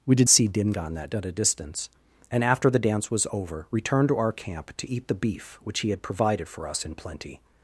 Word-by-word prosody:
We 130 -2 +6
did 130 -1 +6
see 120 -3 +10
Dingaan 100 -5 -2
that 75 +3 -10
at 105 -3 -4
a 90 - -6
distance, 105 +2 0 0.4
and 120 0 +1
after 130 +2 +4
the 130 - +3
dance 105 -3 -1
was 110 -3 +2
over 85 -6 -7
returned 135 +5 +2
to 145 - +2
our 110 0 0
camp 85 -7 -12
to - - -7
eat 125 0 -7
the - - 0
beef 105 +1 -6
which - - -3
he 110 - -2
had 100 -2 -4
provided 105 +1 -1
for - - -11
us - - -4
in 80 - -10
plenty. - - -14
110 Hz, 235 wpm, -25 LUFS, 95-120 Hz, 0.4 s, see